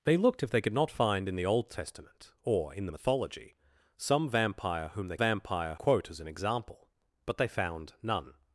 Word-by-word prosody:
They 160 Hz, +1 st, +6 dB
looked 245 Hz, +3 st, +5 dB
if 140 Hz, -, -1 dB
they 120 Hz, -1 st, +4 dB
could 110 Hz, -, 0 dB
not 155 Hz, +4 st, +3 dB
find 100 Hz, -4 st, +2 dB
in 95 Hz, -, -4 dB
the 90 Hz, 0 st, -1 dB
Old 115 Hz, +5 st, +2 dB
Testament, -, -, -11 dB
or -, -, +1 dB
in 100 Hz, -1 st, -6 dB
the -, -, -5 dB
mythology, 130 Hz, +12 st, -2 dB, 0.4 s
some 145 Hz, +2 st, +2 dB
vampire 95 Hz, -8 st, 0 dB
whom 100 Hz, -1 st, -7 dB
they 85 Hz, -, -6 dB
vampire 95 Hz, -8 st, 0 dB
quote -, -, +3 dB
as 80 Hz, 0 st, -11 dB
an 80 Hz, -, -12 dB
example; 105 Hz, +8 st, -4 dB, 0.4 s
but -, -, -2 dB
they -, -, +3 dB
found 80 Hz, -3 st, -4 dB
none. 65 Hz, +2 st, -3 dB
100 Hz, 195 wpm, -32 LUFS, 85-120 Hz, 0.4 s, They